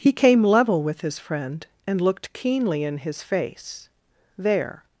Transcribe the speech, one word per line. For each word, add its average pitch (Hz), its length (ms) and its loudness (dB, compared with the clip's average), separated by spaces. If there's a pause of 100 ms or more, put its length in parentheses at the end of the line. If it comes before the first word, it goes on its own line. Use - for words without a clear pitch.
He 277 120 6
came 247 300 4
level 208 380 4
with 151 200 -4
his 156 180 -6
friend 147 480 -8 (180)
and 190 160 -2
looked 190 320 -2
keenly 240 500 -2
in 147 140 -4
his 143 240 -8
face. - 680 -6 (480)
there. 185 480 -2 (160)